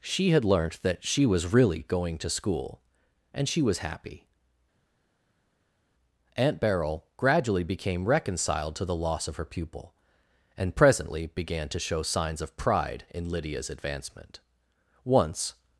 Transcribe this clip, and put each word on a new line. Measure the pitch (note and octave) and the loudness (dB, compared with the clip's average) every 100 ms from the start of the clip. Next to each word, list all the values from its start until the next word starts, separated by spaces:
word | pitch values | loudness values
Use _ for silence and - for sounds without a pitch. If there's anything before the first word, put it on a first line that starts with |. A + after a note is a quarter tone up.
She | - - F#3+ | -4 0 4
had | D#3 | 4
learnt | G#2+ F#2 D#2+ - | 6 4 4 0
that | F#2 F2 | -2 -2
she | - - C#3 | -2 2 4
was | F#2 E2+ | 4 6
really | A#2 A#2+ D#2+ | 6 6 2
going | - F2+ F2 D#2+ | -2 0 0 -4
to | - | -4
school, | - G#2+ D#2 C2 - _ _ _ _ _ | -4 -2 -2 -4 -12 _ _ _ _ _
and | - C#3 | -4 -2
she | F3 | 2
was | B2+ F2+ | 2 0
happy. | D#2+ D#2+ - C#2+ _ _ _ _ _ _ _ _ _ _ _ _ _ _ _ _ _ _ _ _ _ - | -4 -8 -12 -16 _ _ _ _ _ _ _ _ _ _ _ _ _ _ _ _ _ _ _ _ _ 0
Aunt | C3+ E2+ | 0 2
Beryl | G#2+ F#2 D2+ D#2 _ - | 0 2 0 -4 _ -2
gradually | B2+ D#3+ A#2 F#2+ | 2 2 2 0
became | E2+ F#2 G2+ F2+ F#2+ | 0 -4 -2 -2 0
reconciled | D3+ - F2+ - D#2 D2+ D#2 | 0 0 -4 -2 -2 -4 -6
to | F2+ | -4
the | E2+ | -2
loss | E2 D#2+ - | -2 -4 -6
of | D#2+ | -8
her | |
pupil, | D#2+ - E2 - - _ _ _ _ _ _ - | -8 -8 -8 -10 -16 _ _ _ _ _ _ -6
and | F#2+ | -6
presently | - C#3+ - - D#2 D#2+ | 6 6 6 -2 -8 -6
began | - E2 E2 D2 | -6 -4 -4 -4
to | F2 | -6
show | - D#2+ | -4 -4
signs | D#2 - D#2+ E2 | -2 -2 -2 -4
of | F2 - | -10 -4
pride | B2+ G2 C#2+ A#1+ - | 0 0 0 -8 -10
in | F2 E2+ | -8 -4
Lydia's | E2+ D2+ C#2 - | -4 -4 -8 -8
advancement. | C2+ C#2+ C#2+ - - - - _ _ _ _ _ _ | -8 -8 -8 -10 -18 -20 -20 _ _ _ _ _ _
Once | B2+ B2+ D#2+ E2 - - _ | 2 2 2 -2 -8 -10 _